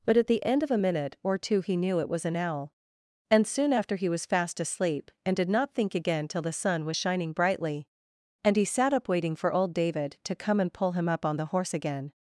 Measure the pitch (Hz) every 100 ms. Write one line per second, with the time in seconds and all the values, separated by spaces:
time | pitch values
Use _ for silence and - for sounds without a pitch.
0 | - 226 226 233 - 269 294 226 185 170
1 | 143 - 190 190 - 202 180 175 185 180
2 | 175 165 170 170 175 147 143 _ _ _
3 | _ _ _ 220 214 - 285 247 - 190
4 | 185 170 - 185 170 - 165 - 180 143
5 | - _ - 190 180 214 277 - 202 180
6 | 170 160 151 180 156 156 202 170 156 160
7 | 185 185 165 156 180 190 160 147 - _
8 | _ _ _ _ 214 208 196 - 262 269
9 | - 175 165 160 180 180 185 165 170 151
10 | 143 - - 185 - 208 180 - 185 175
11 | 170 165 156 151 156 185 180 160 151 139
12 | 143 _ _